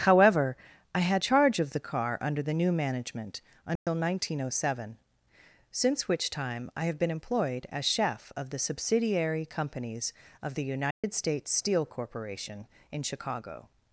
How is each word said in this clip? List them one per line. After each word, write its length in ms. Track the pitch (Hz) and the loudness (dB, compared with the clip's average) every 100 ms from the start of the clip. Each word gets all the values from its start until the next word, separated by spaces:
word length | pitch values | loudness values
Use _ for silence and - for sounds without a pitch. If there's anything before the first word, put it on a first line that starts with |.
However, 560 | - 185 208 175 135 127 - - _ | 8 10 8 8 0 -2 -16 -20 _
I 60 | 180 | 0
had 220 | 175 190 | 2 2
charge 380 | - 269 285 214 | 4 6 6 4
of 120 | 147 | 0
the 100 | 147 | -2
car 380 | - 139 117 117 | -4 -2 -2 -2
under 200 | 147 147 | -2 -2
the 140 | 143 | 0
new 160 | 156 180 | 2 2
management 720 | 170 143 127 120 120 107 - _ - - | 2 0 -2 -4 -8 -8 -12 _ -16 -6
until 300 | 165 - 165 | -4 -2 0
nineteen 440 | 165 185 - 151 | 0 -2 -2 -2
oh 80 | 131 | -2
seven, 480 | - 147 123 107 113 _ _ _ - - _ _ | -2 -2 -2 -8 -12 _ _ _ -20 -20 _ _
since 340 | - 247 285 - | 0 0 0 0
which 240 | 170 - | -2 -2
time 400 | - 131 120 123 - | -4 -4 -4 -6 -4
I 80 | |
have 140 | 165 156 | -4 0
been 120 | 170 | -2
employed 560 | 160 - 240 151 127 - | -2 -2 0 0 -2 -6
as 160 | 143 | -4
chef 460 | 135 - 196 - - - | -2 2 0 0 -10 -10
of 140 | 135 | -6
the 100 | 139 | -4
subsidiary 840 | - 147 - 226 226 185 160 160 | -4 -4 0 2 4 2 2 -2
companies 680 | 160 - 147 131 120 113 - - - - | -4 -4 -4 -4 -8 -6 -8 -10 -20 -10
of 140 | 147 | -8
the 80 | 139 | -4
United 500 | 135 135 139 - 208 | -4 -2 -2 -2 -6
States 380 | - - 147 - | -2 -2 -2 -2
Steel 340 | - 208 180 | -2 2 2
Corporation 840 | 147 - 117 117 107 98 - 104 107 - _ | 0 -6 -8 -8 -8 -8 -10 -12 -14 -20 _
in 100 | 151 | -6
Chicago. 680 | 139 147 - 123 101 65 - _ _ | -6 -6 -6 -6 -8 -14 -16 _ _